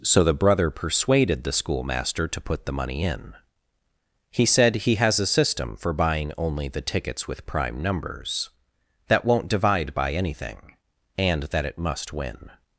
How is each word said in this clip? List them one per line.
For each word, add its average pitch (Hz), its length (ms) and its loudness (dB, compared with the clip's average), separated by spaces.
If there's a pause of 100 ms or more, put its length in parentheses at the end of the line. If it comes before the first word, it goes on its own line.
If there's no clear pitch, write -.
So - 200 6
the 80 100 6
brother 90 360 4
persuaded 85 720 0
the 69 80 -4
schoolmaster 65 760 -2
to - 140 -6
put - 240 -4
the 73 60 -4
money 67 340 -4
in. 80 300 -4 (960)
He 123 140 2
said 117 300 6
he 117 200 2
has 110 240 2
a 101 60 2
system 65 500 0
for - 160 -2
buying 78 460 0
only 73 300 -2
the 69 140 -6
tickets - 460 -6
with - 180 -8
prime 64 360 -4
numbers, - 680 -4 (580)
that - 180 4
won't 120 220 2
divide 95 460 2
by 69 200 -2
anything, 71 600 -6 (440)
and 87 260 2
that 76 220 -2
it - 120 -6
must 82 360 -4
win. 67 380 -8 (260)